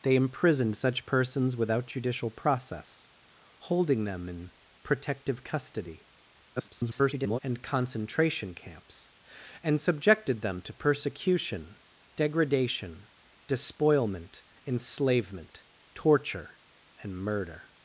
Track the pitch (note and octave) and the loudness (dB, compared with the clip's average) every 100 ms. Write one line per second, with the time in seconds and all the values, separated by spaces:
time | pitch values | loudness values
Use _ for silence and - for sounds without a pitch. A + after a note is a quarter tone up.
0 | C3+ C3 C3 - F3 C#3 A#2 G#2 B2+ B2+ | 6 4 4 4 4 6 2 2 0 0
1 | - C3 B2+ C#3 C3 A#2+ A2 A2+ B2+ C3 | 0 2 2 2 0 0 0 0 -2 -4
2 | B2 A#2+ A2+ - D#3 B2+ - - - - | -4 -2 -6 -2 0 0 -4 -12 -12 -16
3 | - - - - - - - F3 E3 A#2 | -18 -20 -20 -20 -20 -20 -2 0 4 2
4 | G#2 F2+ F2 F2 F#2 - - - - C3+ | 0 -4 -8 -8 -12 -16 -20 -20 -2 0
5 | - C3 - B2 - D3+ - A2+ E2+ D#2+ | 0 -4 -4 -6 -4 -6 -4 -8 -8 -14
6 | - - _ _ _ - - - A#2+ - | -20 -20 _ _ _ -10 -8 -6 -6 2
7 | C#3 C3 B2+ A#2 C3+ A#2 - C3 B2+ B2 | 0 2 -2 -2 -2 -6 -2 -2 -2 -4
8 | G#2+ - D#3+ - F#2+ E2+ - E2 - - | -4 2 2 0 -8 -10 -16 -18 -16 -18
9 | - - - - - - D#3+ D3+ - D3+ | -18 -20 -20 -20 -18 -6 0 2 2 2
10 | G3+ G#3+ D3+ A2+ G#2+ F#2 - - C#3+ C#3+ | 4 4 2 -2 -2 -4 -8 -2 0 2
11 | C#3+ - - F3+ - G2 D#2 G2+ - - | -2 -2 0 0 0 -8 -10 -18 -20 -20
12 | - - D3+ D#3 D3 C3+ B2 - F#2 E2+ | -16 -2 0 2 2 2 2 -2 -8 -12
13 | G2+ - - - - B2+ - - D3+ D3 | -20 -20 -20 -20 -4 -2 -2 2 4 4
14 | A2+ F2+ E2+ - - - - B2 - - | 2 -2 -8 -16 -20 -14 -4 -4 -2 0
15 | C3+ B2 F#2+ F#2 D#2 - - - - - | 4 4 2 -10 -14 -20 -20 -20 -20 0
16 | D#3 D3 C#3+ F#2 D#2 - - - - - | 6 6 4 -8 -10 -18 -20 -20 -20 -12
17 | G#2 F#2 G2 G#2 E2+ D#2+ - - | -8 -4 -2 -2 -4 -10 -20 -20